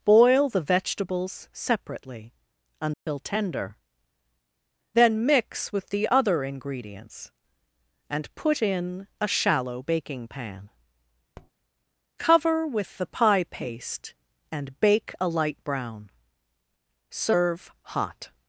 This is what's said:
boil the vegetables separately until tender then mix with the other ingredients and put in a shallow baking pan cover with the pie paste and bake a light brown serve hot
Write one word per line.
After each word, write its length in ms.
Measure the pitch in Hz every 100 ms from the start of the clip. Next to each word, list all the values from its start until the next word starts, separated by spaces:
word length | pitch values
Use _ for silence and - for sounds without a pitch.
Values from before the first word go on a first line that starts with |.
boil 460 | - 214 240 262 285
the 120 | 190
vegetables 840 | 147 185 - - 185 185 185 - -
separately 800 | - - 226 - 135 131 120 110 _ _ _ _ _
until 380 | 156 151 - 143
tender 580 | - 208 202 135 98 107 _ _ _ _ _ _ _ _ _ _ _
then 320 | 233 233 220 240
mix 480 | 277 - - -
with 160 | 202 -
the 180 | 202 208
other 380 | 262 220 165
ingredients 880 | 135 139 139 131 107 101 107 - - _ _ _ _ _ _ _ _
and 240 | 147 147 -
put 260 | 311 302
in 460 | 208 190 180 180 196 _
a 60 | 208
shallow 560 | - 202 147 127 123
baking 460 | 131 165 - 131 117
pan 400 | 139 113 95 101 _ _ _ _ _ _ - _ _ _ _ _ _ _ _
cover 480 | - 330 330 320 320
with 300 | 226 196 -
the 100 | 180
pie 380 | - 220 202
paste 680 | 170 - 131 117 - - - _ _ _ _
and 300 | 151 135 135
bake 320 | 208 214 - -
a 80 | 180
light 340 | 165 156 -
brown 480 | - 135 120 110 101 _ _ _ _ _ _ _ _ _ _
serve 640 | - - 180 175 170 - _
hot 480 | - 147 95 - - _